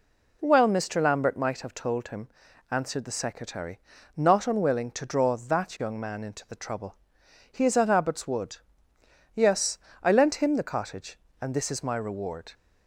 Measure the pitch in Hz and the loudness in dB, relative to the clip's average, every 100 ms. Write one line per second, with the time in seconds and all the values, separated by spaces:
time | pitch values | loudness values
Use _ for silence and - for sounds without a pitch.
0 | _ _ _ _ 294 285 233 185 - 175 | _ _ _ _ 6 6 6 4 0 2
1 | 156 143 139 - 131 127 123 - 123 120 | 2 4 2 0 -2 -2 -10 -6 -2 -2
2 | - 107 117 _ _ _ _ 127 131 143 | -4 -12 -12 _ _ _ _ -4 -4 -8
3 | 120 - 120 - - 104 85 95 _ - | -6 -6 -6 -8 -10 -8 -8 -10 _ -20
4 | - - 156 202 240 220 160 120 120 - | -16 0 4 4 2 0 2 0 -2 -8
5 | 127 139 127 120 120 160 185 - 110 110 | -2 2 2 0 -2 -2 -2 -6 -6 -6
6 | 110 104 107 104 - 110 - 110 98 - | -8 -8 -10 -12 -16 -14 -8 -8 -8 -14
7 | _ _ _ _ _ - 262 240 220 196 | _ _ _ _ _ 0 2 2 4 2
8 | 165 156 - 120 95 - _ _ _ _ | 2 -6 -4 -4 -4 -12 _ _ _ _
9 | _ _ _ - 220 190 - - _ - | _ _ _ 2 2 4 -4 -6 _ -2
10 | - 214 294 - 294 285 - 127 - 95 | 4 6 4 2 0 0 -2 -4 -6 -12
11 | - - _ _ 135 135 - 135 131 117 | -14 -20 _ _ -4 -4 -4 -6 -4 -4
12 | 107 98 95 82 - - _ _ | -4 -4 -6 -8 -14 -20 _ _